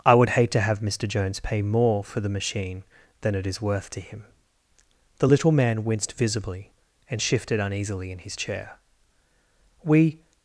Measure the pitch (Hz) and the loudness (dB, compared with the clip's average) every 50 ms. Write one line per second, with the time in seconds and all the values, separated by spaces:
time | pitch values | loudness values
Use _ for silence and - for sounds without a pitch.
0 | _ 135 120 120 123 117 - 127 120 117 - 120 101 110 110 104 107 101 - - | _ 8 8 8 6 4 4 2 2 2 2 0 0 0 -2 -2 -2 -4 -4 -4
1 | - 104 - 104 98 95 98 - - - 117 104 101 101 107 117 120 117 107 101 | -6 -4 -2 -2 -2 -2 -4 -6 -6 -4 -4 -2 -2 0 0 2 2 2 2 0
2 | 101 - - 120 104 101 101 98 - - - 104 95 92 92 92 - _ _ - | -4 -6 -8 -6 -4 -4 -4 -4 -6 -6 -6 -6 -8 -8 -10 -12 -14 _ _ -20
3 | _ _ _ _ - 110 101 95 95 98 92 - 110 101 101 98 - - - 98 | _ _ _ _ -4 -2 -2 -2 -2 -4 -6 -4 -2 -2 -2 -2 -4 -8 -14 -14
4 | 87 - - 104 - - _ _ _ _ _ _ _ _ _ _ _ _ _ _ | -14 -14 -16 -18 -18 -20 _ _ _ _ _ _ _ _ _ _ _ _ _ _
5 | _ _ _ _ - 135 143 139 - 165 156 143 127 117 113 110 107 113 113 107 | _ _ _ _ 4 4 4 6 6 4 4 4 4 2 0 -2 -2 -2 -2 -2
6 | - - - - 120 110 107 110 95 - 90 92 98 _ _ _ _ _ _ _ | -4 -8 -2 -2 -2 -2 -2 -4 -6 -8 -12 -12 -16 _ _ _ _ _ _ _
7 | _ _ 123 104 - - 135 113 - - 120 104 101 98 101 101 101 101 101 92 | _ _ -6 -4 -2 -2 -2 -2 0 -2 -2 -2 -2 -2 -4 -4 -4 -6 -6 -8
8 | 92 92 92 90 - - - - - - 101 95 95 - - _ _ _ _ _ | -8 -10 -12 -14 -14 -14 -10 -10 -8 -8 -6 -8 -10 -14 -18 _ _ _ _ _
9 | _ _ _ _ _ _ _ _ _ _ _ _ _ _ _ _ - 160 151 156 | _ _ _ _ _ _ _ _ _ _ _ _ _ _ _ _ 0 4 6 6
10 | 160 160 156 - _ _ _ _ | 6 4 2 -6 _ _ _ _